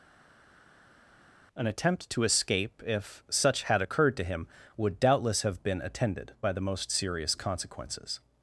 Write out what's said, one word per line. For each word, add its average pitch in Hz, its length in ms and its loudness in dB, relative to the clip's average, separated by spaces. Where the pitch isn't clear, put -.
An 127 100 -2
attempt 170 440 0
to 117 140 2
escape 107 640 0
if 104 420 -4
such - 360 2
had 104 180 2
occurred 139 360 2
to 95 60 -4
him 85 240 -4
would 104 220 0
doubtless 120 440 4
have 98 200 -2
been 95 180 0
attended 92 600 -4
by 98 120 0
the 92 80 -4
most 95 300 -4
serious 85 440 -2
consequences. - 880 -8